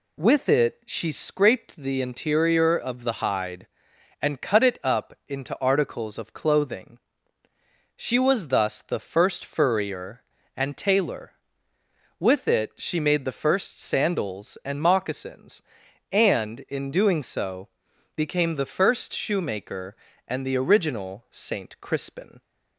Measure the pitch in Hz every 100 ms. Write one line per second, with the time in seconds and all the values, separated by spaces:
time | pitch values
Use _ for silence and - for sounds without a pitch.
0 | _ - 170 277 - 139 117 _ - -
1 | 165 143 - - 202 247 - - 135 131
2 | 127 120 156 151 165 165 165 170 127 123
3 | 117 110 107 98 92 90 92 _ _ _
4 | _ _ 147 143 - 214 254 240 135 113
5 | - - _ 139 127 - 131 143 139 -
6 | 110 107 104 - 156 151 139 101 92 120
7 | _ _ _ _ _ _ _ _ _ _
8 | - 247 262 254 151 123 107 - - 117
9 | - 165 185 - - - 139 110 101 92
10 | 92 120 _ _ _ - 139 143 - 196
11 | 156 90 - _ _ _ _ _ _ _
12 | _ _ 185 285 - 117 110 - - 175
13 | 147 147 131 - 151 190 - - - 135
14 | 156 160 101 95 107 - - 143 165 185
15 | - 151 92 - - - _ _ _ _
16 | _ 202 226 131 107 120 139 139 139 151
17 | 208 165 - 123 95 92 98 _ _ _
18 | _ - 151 180 165 151 139 - 196 247
19 | - - - 202 160 107 - 95 92 _
20 | _ _ _ 131 131 127 135 208 160 120
21 | 95 104 _ - - 104 95 - - 156
22 | - - - - _ _ _